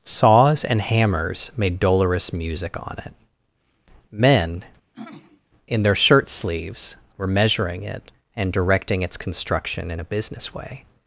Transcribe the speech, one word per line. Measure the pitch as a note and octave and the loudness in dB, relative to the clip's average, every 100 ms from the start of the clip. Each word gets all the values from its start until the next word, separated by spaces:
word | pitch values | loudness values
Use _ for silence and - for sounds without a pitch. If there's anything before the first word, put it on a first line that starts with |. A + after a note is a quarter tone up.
Saws | - - A#2 A2 C#3 D3+ | 2 4 6 8 6 2
and | - A2+ | 0 -2
hammers | G2+ A2+ A2 E2 E2+ F2 - | 0 2 2 0 -4 -6 -8
made | - G2 F2+ | -2 -2 0
dolorous | F#2+ F#2+ F#2 F2+ - | 2 4 2 0 -2
music | E2+ E2 D2+ E2+ | -4 -4 -6 -6
on | - - - | -10 -10 -12
it. | - - _ _ _ _ _ _ _ - _ | -14 -20 _ _ _ _ _ _ _ -20 _
Men, | G#2 B2+ B2+ E2 E2+ - _ _ - - - _ _ _ _ _ | 2 4 4 2 -6 -12 _ _ -18 -18 -18 _ _ _ _ _
in | A2+ | 0
their | G#2 | 2
shirt | G2 - C#3 - | 4 6 4 4
sleeves, | - F#2 E2 E2+ - - - _ - | -4 -2 -6 -6 -6 -6 -6 _ -6
were | F#2+ | -2
measuring | G2 A2 - F2+ F2+ | 2 2 0 -2 -4
it | G2+ G2 - _ _ - | -10 -12 -14 _ _ -6
and | F#2+ | -2
directing | F#2+ F#2 F#2+ - F#2 | 0 2 0 0 -4
its | F2 - | -2 -6
construction | - E2+ - E2 - - E2+ | -6 -8 -4 -4 -4 -8 -8
in | E2 | -10
a | |
business | E2+ G#2 - - - | -6 -6 -6 -6 -8
way. | - - C3+ _ _ | -8 -14 -16 _ _